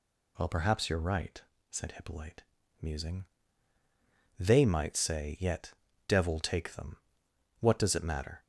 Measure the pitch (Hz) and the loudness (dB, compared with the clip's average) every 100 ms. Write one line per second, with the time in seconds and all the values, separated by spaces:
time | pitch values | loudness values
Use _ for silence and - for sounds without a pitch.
0 | _ _ _ - 87 87 87 110 - 80 | _ _ _ -6 -2 0 2 0 0 -2
1 | 85 95 - - _ _ _ - 78 - | 0 -2 -4 -14 _ _ _ -10 -8 -10
2 | - 82 80 - _ _ _ _ 80 76 | -12 -12 -12 -16 _ _ _ _ -8 -6
3 | 80 92 95 _ _ _ _ _ _ _ | -6 -8 -10 _ _ _ _ _ _ _
4 | _ _ _ - 90 127 127 82 76 - | _ _ _ -4 6 8 8 4 0 -2
5 | - 78 73 78 92 80 - - _ _ | -2 -2 -4 -2 -2 -2 -8 -20 _ _
6 | - 98 87 80 - 87 - - - 85 | 2 2 4 -2 -2 -4 -4 -12 -14 -16
7 | _ _ _ _ _ _ 117 110 101 82 | _ _ _ _ _ _ 2 4 2 0
8 | 82 73 69 76 | -2 -4 -6 -14